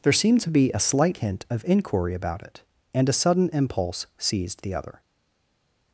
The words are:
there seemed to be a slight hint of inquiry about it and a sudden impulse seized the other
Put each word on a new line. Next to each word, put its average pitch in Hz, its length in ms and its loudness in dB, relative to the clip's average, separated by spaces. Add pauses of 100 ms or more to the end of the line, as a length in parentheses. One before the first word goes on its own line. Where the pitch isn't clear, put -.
there 143 100 4
seemed 226 280 4
to - 80 -6
be 143 220 4
a - 80 -2
slight 151 380 2
hint 101 320 -4
of 117 160 -4
inquiry 104 480 0
about 90 280 -6
it - 220 -20 (300)
and 131 140 2
a 139 60 0
sudden 175 400 2
impulse 123 540 -4 (100)
seized - 480 -6
the 98 100 -6
other - 220 -8 (1000)